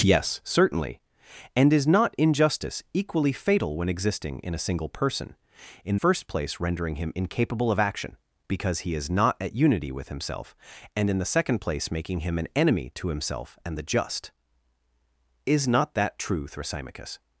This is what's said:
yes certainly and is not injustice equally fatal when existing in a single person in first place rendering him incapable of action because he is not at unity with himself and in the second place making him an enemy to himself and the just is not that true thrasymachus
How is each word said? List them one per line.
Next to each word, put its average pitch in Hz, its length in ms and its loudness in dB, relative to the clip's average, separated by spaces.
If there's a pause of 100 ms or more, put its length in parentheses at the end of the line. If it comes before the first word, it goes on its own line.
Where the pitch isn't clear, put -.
yes 92 400 2
certainly 80 560 2 (560)
and 139 160 8
is 147 160 4
not 196 300 4
injustice 151 680 2 (100)
equally 165 380 0
fatal 123 460 0
when 87 120 0
existing 87 500 -2
in 87 140 -6
a 80 120 -6
single 78 240 -2
person - 460 -4 (500)
in 101 140 0
first - 280 0
place 73 340 -4
rendering 85 360 0
him 80 180 -4
incapable 117 560 0
of 98 80 2
action - 400 -2 (300)
because 92 320 -2
he 85 140 -2
is 76 140 -4
not 101 320 2
at 98 140 -6
unity 107 360 2
with 67 200 -10
himself 64 440 -8 (400)
and 104 140 2
in 98 80 2
the 92 160 0
second 131 260 2
place 76 320 -4
making 82 300 -2
him 85 160 -2
an 82 180 -2
enemy 117 400 2
to - 140 -4
himself 73 560 -6
and 82 140 -4
the 78 40 -6
just - 480 -4 (1160)
is 139 220 2
not 127 260 2
that 104 240 0
true 76 300 -4
thrasymachus - 720 -10 (200)